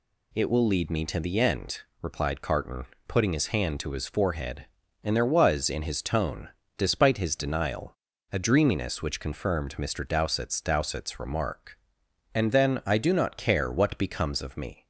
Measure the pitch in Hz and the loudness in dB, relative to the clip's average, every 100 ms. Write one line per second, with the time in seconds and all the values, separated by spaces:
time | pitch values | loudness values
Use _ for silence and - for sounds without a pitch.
0 | _ _ _ - 98 123 117 95 82 80 | _ _ _ -4 2 4 4 2 2 0
1 | 78 85 85 98 120 64 50 - - _ | 0 -2 0 2 2 0 -6 -12 -14 _
2 | 82 - 71 69 - 76 - 64 64 _ | -10 -2 -2 -2 0 0 0 -8 -10 _
3 | - - 107 78 - 107 90 71 78 67 | -2 0 2 -2 -2 -2 -2 -2 -4 -6
4 | - - 95 78 64 65 - _ _ _ | -4 0 0 0 -6 -8 -14 _ _ _
5 | 107 110 120 165 127 76 - 73 78 73 | -2 0 2 4 4 4 -2 -2 -4 -6
6 | - 113 85 60 - _ _ - 95 - | -2 0 0 -4 -14 _ _ -4 -2 4
7 | 139 117 87 - 71 80 76 73 - _ | 4 4 -4 -4 -2 -2 -2 -4 -10 _
8 | _ _ _ 98 92 139 147 80 62 - | _ _ _ -4 4 6 6 2 -2 -4
9 | 78 - 80 76 101 82 71 - 73 - | -4 -4 -6 -4 -2 0 -2 -6 -6 -6
10 | 71 80 80 - 60 - - 76 - - | -2 0 0 -2 -6 -6 0 0 0 -6
11 | - - - 76 67 - - - _ _ | -10 -10 -6 -4 -4 -8 -18 -20 _ _
12 | _ _ _ 113 110 131 135 127 95 110 | _ _ _ 0 2 4 4 0 2 2
13 | 139 185 120 - - 87 64 65 101 - | 4 2 0 -2 0 2 2 2 2 2
14 | 98 - 78 71 69 - 67 - | -4 0 -2 -2 -6 -8 -8 -10